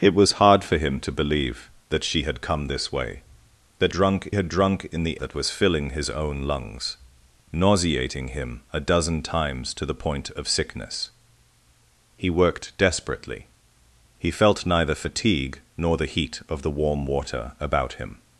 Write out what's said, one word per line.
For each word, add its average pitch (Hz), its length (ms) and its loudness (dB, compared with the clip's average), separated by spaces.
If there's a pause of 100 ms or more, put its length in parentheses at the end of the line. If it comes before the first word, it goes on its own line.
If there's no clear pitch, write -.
It 92 140 6
was 98 260 6
hard 101 220 8
for 85 160 0
him 69 220 0
to - 100 -4
believe 73 580 -2 (200)
that 78 140 0
she 78 200 -2
had 73 180 -4
come 76 240 -4
this 67 260 -4
way, 60 300 -6 (560)
that 92 160 2
drunk 95 460 2
had 95 120 2
drunk 95 460 2
in 82 100 -2
the 82 180 -2
that - 160 -8
was 69 160 -4
filling 80 380 2
his 71 200 -4
own 69 320 -4
lungs, 65 560 -6 (540)
nauseating 80 760 2
him 62 340 -8 (100)
a 78 80 -2
dozen 82 420 2
times 73 520 -4
to - 120 -6
the 73 80 -4
point 71 380 -6
of 73 160 -8
sickness. - 640 -6 (1040)
He 92 140 -2
worked 85 480 2
desperately. - 680 0 (720)
He 113 140 -2
felt - 340 4
neither 85 300 2
fatigue 69 640 -2 (180)
nor 82 180 2
the 76 140 -2
heat - 380 -4
of 73 140 -6
the 80 80 0
warm 73 360 -2
water 67 540 -4
about 71 320 -2
him. 52 260 -12 (220)